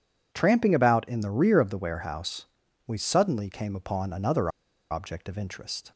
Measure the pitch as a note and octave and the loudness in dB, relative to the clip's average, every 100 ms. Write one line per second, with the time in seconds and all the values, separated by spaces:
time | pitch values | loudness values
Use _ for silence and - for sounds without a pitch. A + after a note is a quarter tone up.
0 | _ _ _ - F3 A#3 A3 D#3 A#2+ A#2 | _ _ _ 0 2 4 4 6 6 4
1 | - A#2 G#2 G#2+ G3+ G3 G2+ G2+ E2+ D#2+ | 2 -4 -2 2 4 4 2 -2 -4 -4
2 | D#2 D#2 - - - _ _ _ - A2 | -6 -8 -8 -12 -18 _ _ _ -8 -6
3 | - F3 G3+ A#2 G2+ - G#2 F#2+ - G2 | 0 2 2 0 -4 -6 -6 -6 -4 -4
4 | F#2+ F2 G#2 D#3 E2+ - _ _ _ D#2+ | -4 -2 0 0 -2 -4 _ _ _ -8
5 | - E2 - F#2+ F#2+ - - - - | -8 -12 -10 -8 -8 -10 -12 -12 -12